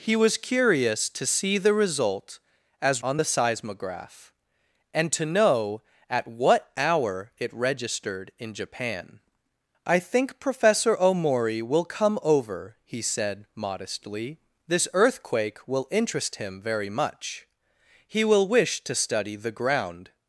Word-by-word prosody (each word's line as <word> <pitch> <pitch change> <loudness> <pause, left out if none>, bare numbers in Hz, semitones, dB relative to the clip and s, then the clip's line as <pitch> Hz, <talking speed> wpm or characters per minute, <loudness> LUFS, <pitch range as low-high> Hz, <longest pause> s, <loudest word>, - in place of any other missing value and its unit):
He 220 - +1
was 225 -1 +4
curious 155 - +2
to 135 - -6
see 195 +9 +3
the 210 +1 +4
result 155 - -1 0.4
as 135 -3 +1
on 135 +3 -2
the 155 0 +1
seismograph, 115 -6 -3 0.6
and 160 +1 +1
to 160 - +2
know 115 - +2 0.3
at 125 - -1
what 115 +2 +3
hour 130 - 0
it 120 - -4
registered 115 -6 -4
in 115 -3 -11
Japan. - - -7 0.6
"I 175 +1 +4
think 245 +9 -1
Professor 225 -4 +4
Omori 140 -12 +2
will 155 +9 +1
come 210 +4 0
over," 140 -6 0
he 120 - -10
said, 105 -1 -2
modestly. 105 +6 -8 0.3
"This 175 +1 +2
earthquake 180 - +1
will 130 0 -2
interest 210 - -1
him 95 -4 -10
very 105 -2 -3
much. - - -5 0.6
He 220 +2 +1
will 210 -3 +5
wish 225 -8 +3
to 135 - -5
study 105 -3 -1
the 110 +1 -8
ground." 95 -9 -2
135 Hz, 135 wpm, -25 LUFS, -, 0.6 s, will